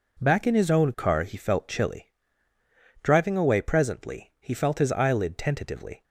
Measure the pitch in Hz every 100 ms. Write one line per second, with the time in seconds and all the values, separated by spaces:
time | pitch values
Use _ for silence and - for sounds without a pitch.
0 | _ - 131 180 240 226 175 160 147 -
1 | 95 78 82 - - 92 - - 101 -
2 | _ _ _ _ _ _ _ _ _ _
3 | - 156 170 190 156 107 - 160 131 71
4 | - 65 - _ - 120 147 151 135 -
5 | 135 120 90 82 - 143 - 69 - -
6 | _